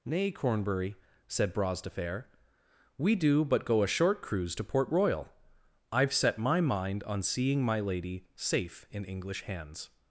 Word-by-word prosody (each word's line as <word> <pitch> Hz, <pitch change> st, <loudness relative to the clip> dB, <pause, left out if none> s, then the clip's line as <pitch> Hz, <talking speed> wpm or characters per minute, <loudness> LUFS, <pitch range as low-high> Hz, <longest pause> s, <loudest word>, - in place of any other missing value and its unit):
"Nay, 195 Hz, +6 st, 0 dB
Cornbury," 105 Hz, -, -1 dB, 0.3 s
said 95 Hz, -4 st, 0 dB
Bras 95 Hz, -2 st, -1 dB
de 95 Hz, -, -9 dB
Fer. 85 Hz, 0 st, -5 dB, 0.7 s
"We 180 Hz, +11 st, +4 dB
do 155 Hz, -6 st, +4 dB
but -, -, +2 dB
go 110 Hz, -3 st, +4 dB
a -, -, +2 dB
short 180 Hz, -, +3 dB
cruise 90 Hz, -4 st, -3 dB
to 110 Hz, -, -4 dB
Port 135 Hz, +5 st, 0 dB
Royal. 185 Hz, +6 st, +2 dB, 0.6 s
I've 135 Hz, +4 st, +3 dB
set 135 Hz, -4 st, +4 dB
my 150 Hz, +10 st, +3 dB
mind 100 Hz, -, 0 dB
on 105 Hz, -2 st, -3 dB
seeing 130 Hz, +7 st, +2 dB
my 110 Hz, -2 st, +2 dB
lady 90 Hz, -2 st, -4 dB
safe 85 Hz, -2 st, -2 dB
in 100 Hz, -1 st, -7 dB
English 95 Hz, +1 st, -7 dB
hands." 80 Hz, -5 st, -9 dB
105 Hz, 165 wpm, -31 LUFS, 95-140 Hz, 0.7 s, We